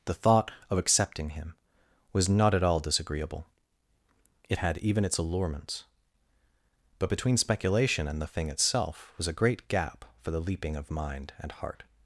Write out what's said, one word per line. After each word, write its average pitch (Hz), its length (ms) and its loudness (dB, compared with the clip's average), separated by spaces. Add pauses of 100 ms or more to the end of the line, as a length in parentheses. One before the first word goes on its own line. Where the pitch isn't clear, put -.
The - 100 -2
thought 113 360 6 (180)
of 95 80 0
accepting 85 540 0
him 78 240 -12 (560)
was 95 160 2
not 101 260 6
at 90 100 4
all 85 160 4
disagreeable; 78 680 -4 (1000)
it 92 80 0
had 85 220 -2
even 104 260 2
its 90 120 -2
allurements; 82 680 -4 (1160)
but 95 100 0
between 123 280 2
speculation 104 720 0
and 76 140 -4
the 78 60 -6
thing 80 220 -6
itself - 680 -2
was 82 100 -4
a 85 60 -4
great 117 340 0
gap - 380 -4 (160)
for 82 100 -6
the 82 80 -2
leaping 82 360 -4
of 73 160 -10
mind 71 480 -8
and - 120 -10
heart. - 320 -12 (220)